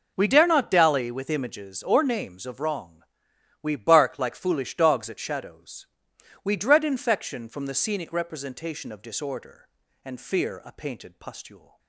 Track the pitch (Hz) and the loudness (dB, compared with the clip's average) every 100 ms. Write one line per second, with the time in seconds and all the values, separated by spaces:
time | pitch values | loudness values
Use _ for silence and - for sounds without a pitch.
0 | _ - 202 269 349 311 185 180 160 143 | _ -2 4 6 6 2 4 6 6 4
1 | 120 123 131 151 123 101 98 92 175 240 | -2 -6 -4 -4 -4 -8 -14 -12 0 2
2 | 285 233 110 90 127 120 156 139 87 82 | 2 -4 -6 -10 -12 -6 -4 -4 -10 _
3 | _ _ _ _ _ _ 151 147 160 160 | _ _ _ _ _ _ -6 -2 8 8
4 | 131 - 127 - 185 156 123 - 160 127 | 8 0 -4 -2 -2 -2 -2 4 4 4
5 | - - - 147 92 82 85 - - _ | -2 -10 -6 -6 -8 -18 -20 -20 -20 _
6 | _ _ _ - 196 202 214 294 302 262 | _ _ _ -10 -4 -4 4 4 4 -2
7 | - 214 - 127 117 143 139 131 - 202 | -2 -2 -2 -10 -10 -8 -6 -4 -4 -4
8 | 156 170 170 147 135 127 165 147 123 107 | -4 -6 -6 -8 -10 -8 -10 -8 -12 -12
9 | 117 - 143 127 - - _ _ _ _ | -10 -8 -6 -8 -12 -20 _ _ _ _
10 | 135 127 - 190 127 92 131 - 147 120 | -14 -14 -4 -2 -2 -6 -16 -10 -10 -10
11 | 92 _ - - - 98 78 _ | -16 _ -16 -14 -18 -20 _ _